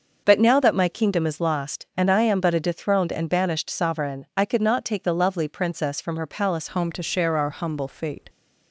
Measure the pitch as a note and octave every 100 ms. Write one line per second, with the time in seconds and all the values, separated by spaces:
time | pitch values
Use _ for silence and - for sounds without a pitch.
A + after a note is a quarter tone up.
0 | _ _ - G3+ A3+ C4+ C4+ G3 F3+ -
1 | G#3 F3+ D#3+ - E3 D3 C#3 - - -
2 | F#3 G3 A#3 G3 F3 E3+ E3+ E3+ - G3
3 | F3 - D#3+ F3 F#3 D#3 - - E3 D#3+
4 | C#3+ C3+ C#3+ - G3+ A3+ G#3+ A#3 - G#3
5 | F#3 E3+ F#3 F3+ D3+ - F3 E3+ D3 C#3+
6 | - D#3+ D#3+ - G3+ E3 - F3+ E3+ F3
7 | E3 - E3 D#3 D3 - E3 D3+ C3+ -
8 | D#3 - - _ _ _ _